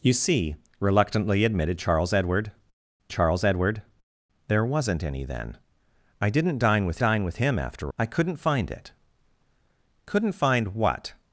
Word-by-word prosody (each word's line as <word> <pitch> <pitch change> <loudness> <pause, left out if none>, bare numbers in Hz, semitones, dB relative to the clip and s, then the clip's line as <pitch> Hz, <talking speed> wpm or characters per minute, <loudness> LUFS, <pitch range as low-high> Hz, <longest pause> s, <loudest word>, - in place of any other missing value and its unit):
"You 125 -2 +5
see," 125 - +1 0.2
reluctantly 105 +1 +3
admitted 90 -6 0
Charles 85 +1 0
Edward 100 +2 +1 0.6
Charles 85 +2 +1
Edward, 100 +2 +1 0.7
"there 105 +1 +2
wasn't 120 - -1
any 70 -3 -5
then. - - -9 0.6
I 105 - +2
didn't 155 +2 +1
dine 105 -4 +3
with 85 -1 -5
dine 110 -4 +2
with 85 -1 -6
him, 130 0 +1
after. 65 -3 -7
I 115 - +1
couldn't 170 +8 -1
find 145 -5 0
it" - - -13 1.1
"Couldn't 205 -1 0
find 130 - +2
what?" 110 +3 -2
105 Hz, 145 wpm, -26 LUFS, 90-125 Hz, 1.1 s, You